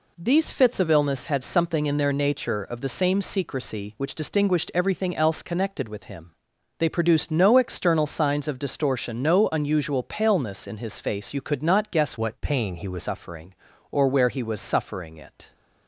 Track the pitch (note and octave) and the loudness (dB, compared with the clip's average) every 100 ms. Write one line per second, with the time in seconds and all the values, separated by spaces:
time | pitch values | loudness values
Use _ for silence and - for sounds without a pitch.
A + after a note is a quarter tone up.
0 | _ - E3+ D4 - - B3 - E3 D3+ | _ -6 2 2 2 2 2 4 4 4
1 | C#3+ C3+ - C#3+ - F3+ E3+ D3+ D3+ D3 | 4 -2 -2 -2 0 0 2 0 0 2
2 | C#3+ C#3+ C#3+ D3 - G#2+ F#2+ A#2+ B2+ - | 2 2 0 0 -2 -2 -4 -6 -6 0
3 | F#3 G3 - G3 F3 C3+ - G#2+ G2+ - | 0 2 0 -4 -2 -6 -4 -6 -8 -6
4 | C#3 - D#3 G3+ G3+ F3 - F3 F#3 F#3 | -6 -4 -2 0 2 0 0 -2 0 -2
5 | F#3 - D#3+ D#3+ - F3 G3 - A2+ G#2 | -2 2 0 0 -4 -2 -2 -4 -6 -6
6 | - F2+ E2+ _ _ _ _ _ D#3+ E3+ | -10 -12 -12 _ _ _ _ _ 0 2
7 | E3 D#3+ - D#3+ F#3+ B3+ B3 - F3 D#3+ | 4 4 2 4 6 6 4 0 2 2
8 | D3+ - D3 D3 D3 C3 C#3 - C#3+ B2+ | 0 0 0 0 -2 -4 -4 0 0 0
9 | - A2+ C#3+ F#3 G#3+ D#3 D3 D3+ C#3+ C#3 | -4 -2 2 2 2 0 0 0 2 -2
10 | B2+ - A3 F#3+ A#2 G2 - G#2 A2+ - | -2 -2 2 2 0 -6 -8 -6 -6 -4
11 | B2+ G#2 - C#3+ - C3+ D#3 G3 G#3 D#3 | -4 -4 -4 -6 -4 -2 2 0 2 -2
12 | D3 - A2+ - - C#3 G#2 E2+ G2 F2+ | -2 -2 -4 -4 -2 0 -2 -4 -6 -4
13 | - F#2+ - E2 F#2 _ _ _ _ C#3+ | -4 -6 -8 -12 -12 _ _ _ _ 0
14 | C3+ C3+ B2 C3+ A2 G#2+ - - - G2 | 2 4 2 0 -4 -4 0 -2 -2 -8
15 | E2 D#2+ C#2+ _ - _ _ _ | -8 -12 -16 _ -20 _ _ _